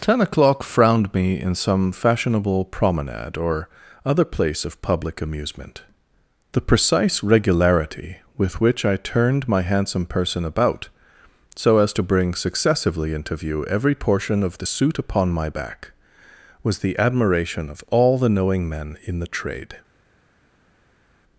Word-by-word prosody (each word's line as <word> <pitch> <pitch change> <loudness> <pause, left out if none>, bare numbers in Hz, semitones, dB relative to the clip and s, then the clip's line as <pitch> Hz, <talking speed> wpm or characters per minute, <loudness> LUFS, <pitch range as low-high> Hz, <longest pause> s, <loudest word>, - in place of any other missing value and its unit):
Ten 220 +3 +3
o'clock 145 -8 +4
frowned 115 -4 +3
me 95 0 0
in 95 -2 -2
some 95 0 +1
fashionable 105 -2 +1
promenade 85 - -3
or 80 -1 -3 0.3
other - - +2
place - - -2
of - - -10
public - - -3
amusement. 75 -1 -9 0.7
The - - 0
precise - - +3
regularity 90 -6 +2 0.2
with 95 +1 -2
which 115 0 +2
I 100 -1 +3
turned 120 +7 0
my 100 -6 +2
handsome 95 -1 -1
person 90 -1 -2
about, 80 - 0 0.7
so 115 -1 +4
as 105 -1 +4
to 110 - -1
bring 90 -1 +1
successively 80 -2 0
into 80 +1 -6
view 75 -1 -5
every 135 +9 +1
portion 100 -4 0
of 90 -2 -3
the 95 - -9
suit 140 - 0
upon 95 -4 -1
my 80 -2 -3
back, 75 - -10 0.7
was - - -2
the 95 -2 -3
admiration 90 -10 +1
of 75 - -15
all 125 +2 +5
the 125 -2 +2
knowing 95 -3 +1
men 75 -1 -9
in 85 -2 -6
the 85 - -6
trade. - - -8
95 Hz, 145 wpm, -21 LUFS, 85-115 Hz, 0.7 s, all